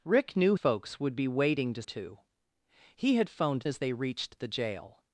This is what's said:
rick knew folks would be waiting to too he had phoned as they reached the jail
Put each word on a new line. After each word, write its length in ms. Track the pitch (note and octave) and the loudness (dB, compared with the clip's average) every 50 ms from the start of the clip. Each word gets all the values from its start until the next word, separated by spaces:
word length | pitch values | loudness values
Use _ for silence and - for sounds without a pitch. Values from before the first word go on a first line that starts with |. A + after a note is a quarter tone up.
| _ | _
rick 320 | D#3 G#3 C4+ C#4 - - | 4 4 4 4 2 0
knew 200 | F#3+ F3+ F#3+ G#3 | 4 4 4 4
folks 460 | - - C#3+ A2+ G2+ - - - - | 4 2 2 2 0 -4 -12 -8 -4
would 160 | C#3+ C#3 B2 | -4 -2 -2
be 120 | B2+ C3+ | 0 -2
waiting 460 | C3 B2 C3 C#3+ D3+ D3+ C#3+ C3 B2 A2+ | 0 0 2 2 2 2 0 -2 -2 -4
to 80 | A#2 | -6
too 380 | A2 - - A#2 F#2+ E2+ F#2+ - _ _ _ _ _ _ _ _ _ _ _ _ - - _ | -10 -10 -10 -10 -10 -10 -14 -18 _ _ _ _ _ _ _ _ _ _ _ _ -20 -20 _
he 200 | - - C4+ C4 | -2 0 2 4
had 140 | A#3 G#3+ - | 4 2 0
phoned 340 | - - E3 D3 C#3 B2+ - | 0 -2 0 0 0 0 -2
as 140 | D3+ C3 | -4 -4
they 160 | - C#3 C3 B2 | -2 -4 -4 -2
reached 460 | A#2 C3+ C3 A#2+ - - - - _ | -2 -4 -4 -4 -6 -10 -10 -10 _
the 80 | B2+ | -10
jail 560 | A2+ - - A#2+ A2 G2+ F2 E2 G2+ - _ _ _ | -8 -4 -4 -4 -4 -6 -8 -12 -16 -20 _ _ _